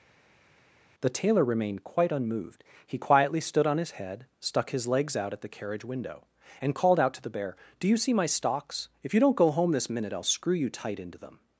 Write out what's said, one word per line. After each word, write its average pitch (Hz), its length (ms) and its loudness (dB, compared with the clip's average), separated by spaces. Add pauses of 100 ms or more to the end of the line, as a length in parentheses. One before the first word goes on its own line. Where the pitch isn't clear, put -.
(1000)
The 131 80 0
tailor 190 360 2
remained 110 380 0
quite 175 280 0
unmoved. 113 520 -4 (220)
He - 120 -8
quietly 143 440 4
stood 151 260 2
on 147 100 2
his 165 140 -4
head, 101 340 -10 (140)
stuck - 320 -2
his 123 160 -4
legs 135 280 0
out 101 180 -2
at 104 80 -12
the 104 80 -10
carriage 104 360 -8
window 110 400 -8 (360)
and 139 140 0
called 180 240 4
out 131 140 2
to - 80 -18
the 117 80 -8
bear, 101 260 -6 (240)
'Do 180 80 0
you 220 100 6
see 247 160 0
my 185 140 2
stocks? - 600 -4 (160)
If 139 100 -4
you 214 60 6
don't 269 160 6
go 165 160 6
home 170 200 2
this 131 180 -2
minute 110 240 -4
I'll 90 100 -6
screw - 300 -2
you 143 160 0
tight 101 300 -6
into 90 180 -12
them. - 220 -18 (200)